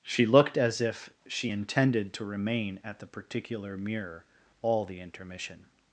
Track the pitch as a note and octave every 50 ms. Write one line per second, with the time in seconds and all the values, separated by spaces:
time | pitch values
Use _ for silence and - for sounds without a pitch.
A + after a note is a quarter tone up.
0 | _ - - - A#2+ G#2+ A#2+ C#3 C#3+ - - D3+ B2 A#2 G#2+ - A#2+ A2+ A2 -
1 | - - _ _ _ - - - - A#2+ G#2+ G#2 G#2 - - C#3 C3+ C3+ A#2+ A2
2 | G2+ G2 - - A2 G2+ G2+ G2+ G2+ A2 A#2 A#2 G#2+ G2 F#2+ F#2+ - G#2+ G#2 -
3 | - - - G#2 G2 _ - A#2+ - - A#2 G#2+ G2+ G2+ G2 F#2+ G2 G#2 A2 A2
4 | G2+ F2 E2 E2+ - _ _ _ _ _ _ _ - A2+ A2+ G#2+ G#2 F#2 F#2 F2+
5 | F2+ F2 - - F#2+ F#2 F#2 F2+ - - F2 E2 F#2+ _ _ _ _ _